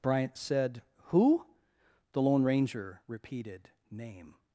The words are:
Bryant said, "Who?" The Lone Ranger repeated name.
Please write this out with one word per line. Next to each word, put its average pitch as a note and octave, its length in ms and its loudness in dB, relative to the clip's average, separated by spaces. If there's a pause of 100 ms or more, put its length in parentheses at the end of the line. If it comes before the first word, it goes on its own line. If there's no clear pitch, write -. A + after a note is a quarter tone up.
Bryant C3 360 0
said, C3 460 -4 (240)
"Who?" C4 400 4 (680)
The C3+ 100 0
Lone C3+ 220 4
Ranger B2+ 640 -2
repeated A2 640 -12 (200)
name. G#2 460 -16 (180)